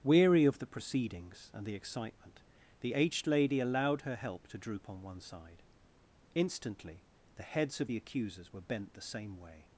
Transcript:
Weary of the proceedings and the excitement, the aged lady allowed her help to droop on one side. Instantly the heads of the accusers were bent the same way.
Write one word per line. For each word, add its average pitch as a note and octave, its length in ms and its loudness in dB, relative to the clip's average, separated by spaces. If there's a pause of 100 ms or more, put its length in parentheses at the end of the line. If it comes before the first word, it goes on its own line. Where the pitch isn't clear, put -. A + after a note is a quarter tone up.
Weary E3+ 420 8
of C#3 120 6
the - 80 -8
proceedings G2+ 880 -6
and G#2+ 100 -10
the G#2 120 -6
excitement, - 680 -10 (380)
the B2 160 -4
aged D3+ 320 2
lady C#3+ 320 4
allowed C3+ 420 0
her C3 140 -6
help G#2+ 320 -10
to - 100 -14
droop G2+ 320 -8
on F#2+ 140 -12
one F#2 180 -12
side. E2 420 -18 (720)
Instantly A#2 720 -4 (300)
the - 80 -14
heads D#3 360 -4
of C3 100 -2
the A#2+ 100 -4
accusers G2 560 -6
were G2 80 -12
bent G2+ 340 -6
the - 60 -18
same G#2 360 -10
way. D#2+ 300 -20 (120)